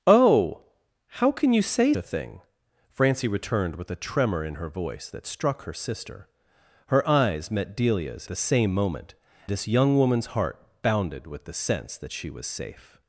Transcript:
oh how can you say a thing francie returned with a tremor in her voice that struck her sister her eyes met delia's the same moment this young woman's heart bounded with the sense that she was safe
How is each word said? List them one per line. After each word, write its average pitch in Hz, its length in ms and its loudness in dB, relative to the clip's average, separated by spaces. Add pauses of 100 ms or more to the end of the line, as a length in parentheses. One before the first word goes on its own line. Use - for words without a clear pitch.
oh 185 560 6 (520)
how 262 160 2
can 285 220 2
you 220 80 4
say 254 340 2
a 90 80 -2
thing 64 380 -8 (480)
francie 131 400 2
returned 98 480 -2
with 85 120 -10
a 90 60 -4
tremor 98 480 0
in 78 120 -6
her 78 140 -8
voice 80 400 -8
that - 180 -12
struck - 360 -4
her 85 100 -10
sister - 560 -10 (580)
her 135 200 2
eyes 110 460 2
met 101 240 -4
delia's 92 520 0
the 92 80 -8
same 113 360 2
moment 92 420 -2 (340)
this 98 180 -4
young 131 300 4
woman's 123 380 2
heart 92 240 -2 (240)
bounded 90 440 0
with 73 200 -12
the 82 80 -12
sense - 420 -4
that - 160 -12
she - 180 -8
was 60 160 -12
safe - 520 -12 (100)